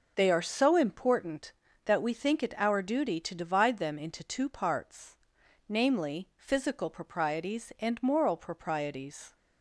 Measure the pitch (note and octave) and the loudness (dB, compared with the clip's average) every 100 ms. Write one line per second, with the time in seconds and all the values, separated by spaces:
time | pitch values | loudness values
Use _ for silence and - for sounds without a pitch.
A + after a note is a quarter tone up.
0 | _ - F#3+ F3 - - C#4 F4 A#3 - | _ 2 4 4 0 4 6 6 4 0
1 | B3 B3 E3+ D#3 - _ _ _ - G3+ | 2 2 0 -10 -14 _ _ _ 0 2
2 | A3 A#3 C#4+ D4+ A#3 - G#3 G3+ F#3 B3 | 2 -2 0 0 -2 -2 0 0 0 -2
3 | C4 E3 - E3+ E3+ F#3+ A#3 A3 D#3+ D3+ | -2 -4 -6 -10 0 2 2 2 -4 -4
4 | D#3+ - - - C4+ - F3+ C3+ - - | -10 -12 -10 -6 -6 -2 -2 -2 -4 -20
5 | - _ _ _ _ _ - G#3+ C4 A#3+ | -20 _ _ _ _ _ -4 0 2 2
6 | D3+ D3+ F#3+ _ - C4+ D4+ - D#3+ - | -2 -4 -10 _ -2 0 0 -4 -6 -8
7 | E3 F3+ D#3 D#3 F3+ A3+ - - A3+ A#3 | -10 -2 0 0 -4 -8 -10 -6 -4 0
8 | C4 D4+ C#4 E3 - E3 - D#3 D3 C3 | 0 2 2 0 -6 -10 -4 -2 -2 -6
9 | C3+ - - _ _ _ | -12 -14 -20 _ _ _